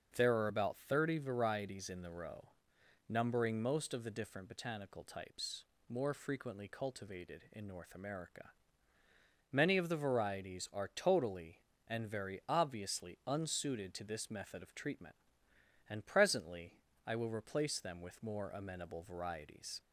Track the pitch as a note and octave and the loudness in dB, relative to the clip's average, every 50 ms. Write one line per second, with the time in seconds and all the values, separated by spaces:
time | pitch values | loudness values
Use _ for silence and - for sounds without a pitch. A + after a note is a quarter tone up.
0 | _ _ - - A#2+ B2 A#2 A2 G#2+ G#2+ G2+ A2 G2+ F#2 - - - - C3+ D3+ | _ _ 4 6 6 6 8 6 4 2 2 2 2 2 0 -4 -2 2 4 4
1 | D#3+ D#3+ D#3+ D#3+ C#3 C3+ B2 A#2+ A#2 A2 G#2+ G#2 G#2 F#2+ F#2 G2 F#2 - F#2 F2+ | 4 4 2 0 0 0 2 4 4 4 4 2 -2 -4 -6 -8 -6 -6 -6 -6
2 | F2 F2 E2+ F2 E2+ D2+ - - - - _ _ _ _ _ _ - - - _ | -6 -8 -6 -6 -6 -6 -8 -10 -14 -18 _ _ _ _ _ _ -20 -20 -20 _
3 | _ - A2 A2+ A#2+ A#2+ A#2 A#2+ A#2 A2+ A2 A2 A2+ B2 D3 D#3+ D3 - - B2 | _ 0 2 2 4 4 4 4 4 4 2 2 2 2 2 2 0 -2 -4 -4
4 | A2 A#2 G#2 A#2 G#2+ - - G2 F#2+ - A2 - - B2+ A2+ G#2 G2 - - E2 | -4 -4 -4 -4 -4 -4 -6 -12 -10 -10 -12 -6 -4 -4 -4 -4 -6 -8 -10 -12
5 | D2 - - F2 - - - - - - - - - _ _ _ _ _ A#2+ A#2+ | -12 -8 -8 -8 -8 -8 -6 -6 -6 -6 -6 -10 -14 _ _ _ _ _ -2 0
6 | C3+ C#3+ D3 - - - C#3 C3 - B2 G2 G2+ G2+ G2 - - C3+ C3+ - - | 0 0 0 -2 -2 -2 -2 -2 -2 -6 -6 -6 -8 -8 -4 -4 -4 -4 -4 -6
7 | G#2 G2 G2 F2 F2 E2 D2+ E2 - - - G#2+ G#2 G2 F#2 F2 F2 - - F2+ | -12 -8 -8 -8 -8 -8 -10 -12 -14 -14 -10 -10 -8 -8 -8 -8 -10 -10 -12 -8
8 | F#2+ G2+ G2+ F#2 E2+ - _ - - - - _ _ _ _ _ _ _ _ _ | -6 -4 -4 -6 -6 -8 _ -16 -18 -18 -20 _ _ _ _ _ _ _ _ _
9 | _ _ - - _ _ _ _ _ _ - C3+ D3+ F#3 G3 F#3+ F3 E3 E3+ D3+ | _ _ -20 -20 _ _ _ _ _ _ 4 6 6 8 8 6 4 2 0 2
10 | C#3+ C#3 B2+ A#2 G#2 G2+ G2 G2 F#2+ F#2+ F#2 F2+ - - - G2+ G2 F#2+ _ - | 4 4 6 6 4 4 0 -2 -4 -6 -6 -6 -8 -6 -4 -4 -4 -4 _ 2
11 | - - F#3+ F3 C3 G#2+ F#2+ F2+ E2 E2 E2+ - _ _ _ _ _ - A2+ A2+ | 6 6 6 6 6 2 -2 -4 -8 -10 -14 -20 _ _ _ _ _ -4 -2 -2
12 | A2+ G#2 A2 G#2 G2 F#2+ F#2+ - _ - C#3+ E3+ E3 C#3+ B2 G#2+ G2 F#2+ - - | -2 -2 -2 -2 -2 -2 -4 -6 _ 2 4 4 4 2 0 -6 -4 -4 -4 -4
13 | F#2 F2+ - _ _ - C3+ D#3 D#3+ D3+ - - - C#3+ C3 G#2+ G2 F#2 - - | -6 -8 -12 _ _ 0 0 0 2 0 0 0 0 0 0 -2 -2 -6 -6 -10
14 | G#2+ G2+ G#2+ A2 - - A2 G2 F#2+ - - F#2 F2+ - _ - - D3 - - | -6 -4 -4 -4 -4 -4 -6 -6 -6 -6 -8 -12 -12 -12 _ -6 -6 -6 -6 -6
15 | F2+ D2 - _ _ _ _ _ _ _ _ - _ _ _ _ _ - G#2+ G#2+ | -12 -18 -18 _ _ _ _ _ _ _ _ -20 _ _ _ _ _ -6 -6 -6
16 | - - - F#3+ G#3 G2+ - A#2+ E2+ E2 F2 E2+ E2+ E2+ - _ _ _ _ _ | -6 4 8 8 8 8 6 0 -2 -4 -8 -8 -10 -12 -16 _ _ _ _ _
17 | _ A2 A2+ A#2 A#2 A2+ A2+ G#2+ - - - D3+ D3+ D3 - - - F#2+ F2 F2 | _ -2 0 0 0 0 -2 -4 -6 0 0 2 2 2 0 -4 -4 -6 -6 -6
18 | F2 F2+ - - - A2+ G#2+ G#2 G2 F#2 - G2+ G2 G2 F#2 F2+ F2 E2+ F#2 E2+ | -8 -10 -10 -6 -6 -4 -2 -2 -4 -4 -4 -6 -6 -6 -6 -6 -6 -6 -6 -8
19 | E2 F#2 F2+ F2 F2 F2 E2+ D#2 D2+ D2 - - - - - - _ _ | -6 -6 -6 -4 -2 -2 -2 -4 -8 -10 -16 -12 -10 -10 -10 -10 _ _